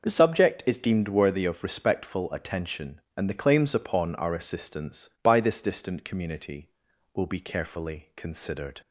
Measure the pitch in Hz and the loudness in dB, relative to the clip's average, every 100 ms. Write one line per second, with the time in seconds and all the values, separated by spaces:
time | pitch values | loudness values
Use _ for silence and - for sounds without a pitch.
0 | 110 - 165 165 185 - - 117 120 110 | 0 6 6 6 4 4 -2 0 2 2
1 | 104 101 98 95 90 85 98 - 113 - | 4 4 4 4 0 -2 -4 0 0 0
2 | - 95 90 71 - 92 87 - 73 78 | -2 -6 -4 -6 -4 -6 -4 -8 -8 -12
3 | _ - 98 95 143 151 143 113 - 92 | _ -4 -4 0 4 4 4 0 0 -2
4 | 85 - 85 85 - 85 - 78 76 - | -2 -2 -2 -2 -4 -6 -6 -8 -8 -10
5 | - _ 113 117 113 - 104 - - 90 | -12 _ 4 6 4 0 -2 -4 -6 -8
6 | - 95 85 78 - 71 76 _ _ _ | -8 -8 -6 -6 -8 -10 -14 _ _ _
7 | _ - 92 92 - 90 80 85 80 78 | _ -6 -4 -4 -4 -4 -4 -6 -8 -10
8 | _ - 85 80 - 73 71 - _ | _ -12 -8 -4 -4 -4 -8 -12 _